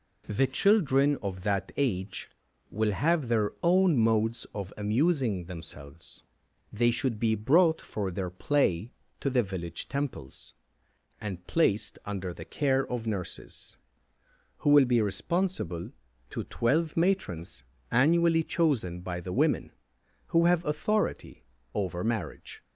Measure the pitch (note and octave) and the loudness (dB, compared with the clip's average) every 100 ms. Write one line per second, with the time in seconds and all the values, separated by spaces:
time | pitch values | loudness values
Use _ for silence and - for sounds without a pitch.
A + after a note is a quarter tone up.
0 | _ _ - G#2 C3 - G3 A3 D3+ C3+ | _ _ -8 0 0 2 4 4 4 2
1 | C#3+ D3 G2+ F#2 F#2+ G2 - - C#3 F#2 | 4 2 -2 -2 0 -2 -2 0 0 0
2 | G2 - - _ _ _ _ G#2 G#2+ F#2 | -4 -10 -12 _ _ _ _ 0 0 2
3 | D3 E3+ B2 A2+ G#2 - E3+ F#3 F#3+ C#3 | 2 0 2 0 0 0 2 4 4 4
4 | A2 A2 A2+ A2+ - G#2+ F#2 - G#2 A2 | 4 4 0 -4 -6 -6 -6 -4 0 2
5 | E3+ D3+ B2+ F#2+ F2 E2+ - E2 C#2+ C#2 | 2 2 0 -2 -4 -6 -6 -8 -12 -12
6 | - - _ _ _ _ _ G#2+ A#2+ A2+ | -14 -14 _ _ _ _ _ 0 2 2
7 | C3+ G#2+ A2+ G#2+ A2 E3 F3 D#3+ - A2 | -2 0 0 0 2 4 4 0 -8 -4
8 | G2 F2+ F#2 - - D3 B2 E2+ A2+ _ | -2 -2 -4 -8 -2 2 2 0 -8 _
9 | _ _ C#3 B2+ G2 F#2+ E2+ - - C#3 | _ _ 0 0 0 -4 -4 -8 -6 -4
10 | C#3+ D#2+ C2 - - _ _ _ _ _ | -2 -6 -12 -12 -14 _ _ _ _ _
11 | _ _ G#2+ F#2 - E3 D3+ G2+ - - | _ _ -6 -6 -4 2 2 2 -6 -8
12 | G2+ G2+ F#2 E2+ E2 - C#3+ C3+ C3+ B2 | -6 -4 -4 -6 -12 -4 0 0 0 -4
13 | A2+ G2+ F2 - A#1 - - - _ _ | -2 -2 -4 -8 -8 -10 -10 -16 _ _
14 | _ _ _ _ _ _ D3 D3 B2+ A#2+ | _ _ _ _ _ _ 4 4 6 2
15 | G#2 - - F3 F#3+ - E2+ E2+ F#2+ - | 2 -2 -2 0 0 -2 -4 -4 -6 -12
16 | _ _ _ - G2+ - A#2 D3+ E3 - | _ _ _ -8 -6 -2 0 0 0 0
17 | F3+ G3 - E2 E2+ - - _ _ A#2+ | 0 0 -4 -8 -8 -10 -14 _ _ 2
18 | C#3+ E3+ E3+ E3 D#3+ - E3 B2+ F#2 F2 | 4 4 4 2 -2 0 2 2 -2 -6
19 | F2+ F2+ F#2 G2 D#3 F2 - _ _ _ | -4 -4 -2 2 2 2 -6 _ _ _
20 | _ _ _ E3 E3+ F3 D#3+ D3+ - G#3+ | _ _ _ 2 4 2 0 -2 0 2
21 | G#2+ C#2+ D2 - _ _ _ G#2+ F#2 F2 | 2 -4 -12 -14 _ _ _ -2 -2 0
22 | A2 A2+ D2+ C2+ - - _ | 0 0 -2 -8 -14 -16 _